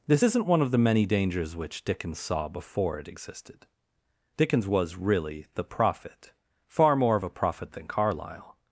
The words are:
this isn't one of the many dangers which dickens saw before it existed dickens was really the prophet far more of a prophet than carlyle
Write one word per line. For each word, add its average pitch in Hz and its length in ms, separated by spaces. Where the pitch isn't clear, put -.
this 147 160
isn't 233 240
one 170 160
of 131 100
the 123 60
many 113 280
dangers 90 500
which 82 280
dickens 85 360
saw 78 280
before 80 520
it 71 80
existed - 600
dickens 131 300
was 92 280
really 85 600
the 90 80
prophet - 720
far 156 280
more 120 200
of 95 100
a 87 60
prophet 87 420
than 82 160
carlyle 80 720